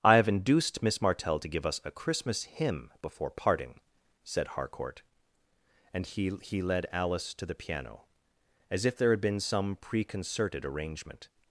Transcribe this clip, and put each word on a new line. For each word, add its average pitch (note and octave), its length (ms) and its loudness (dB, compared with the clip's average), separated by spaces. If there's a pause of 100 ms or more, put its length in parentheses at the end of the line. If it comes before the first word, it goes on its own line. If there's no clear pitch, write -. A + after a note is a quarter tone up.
"I A2 120 12
have A2+ 120 8
induced G#2+ 540 2
Miss A2 180 0
Martell E2+ 400 2
to - 80 -8
give D#2 180 -4
us D#2 200 -2
a D2+ 60 -8
Christmas - 540 -4
hymn F#2 460 -4 (120)
before D2+ 260 -6
parting," C#2 520 0 (420)
said - 240 -2
Harcourt; - 560 -8 (880)
and F#2 140 -4
he F#2+ 240 -2 (100)
he F#2+ 220 -4
led F2+ 280 0
Alice F2+ 440 -2
to - 100 -8
the E2 80 -8
piano, C2 520 -10 (680)
as F#2+ 120 -2
if B2 140 0
there A#2 140 6
had G#2+ 100 4
been G#2 180 0
some G2 360 -2
preconcerted G2+ 920 -4
arrangement. D2+ 640 -8 (220)